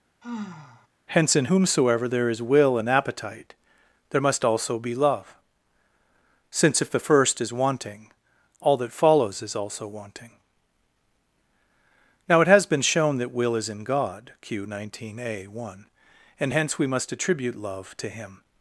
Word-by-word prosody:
Hence, 160 -4 +4
in 145 -5 +2
whomsoever 125 -9 +2
there 120 -1 -1
is 115 +1 -5
will 135 0 +4
and 115 0 -3
appetite, 135 +2 -2 0.6
there 145 - 0
must 140 -1 +1
also 115 +1 0
be 120 +1 -7
love: 135 -6 -1 1.2
since - - +3
if - - -4
the - - -3
first 135 -5 +4
is 120 - -5
wanting, 120 -5 -4 0.6
all 140 -2 +3
that 120 -2 -6
follows 150 - +3
is 110 -1 -8
also 105 +2 -7
wanting. 105 +3 -16 2.0
Now 165 -1 +6
it 165 - +4
has 200 0 +8
been 155 -4 -1
shown 150 +1 +2
that 125 0 -6
will 120 -1 -1
is 110 -1 -3
in 105 -1 -11
God 130 -3 -4
(Q. 105 -4 -9
Nineteen, 105 +2 -12
A. 110 -6 -8
One), 105 -2 -14 0.5
and 140 -3 -2
hence 155 -2 0
we 155 - +1
must 130 -1 -3
attribute 130 -11 -3
love 95 -2 -12
to - - -8
Him. 105 -2 -15
120 Hz, 150 wpm, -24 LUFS, 110-140 Hz, 2.0 s, has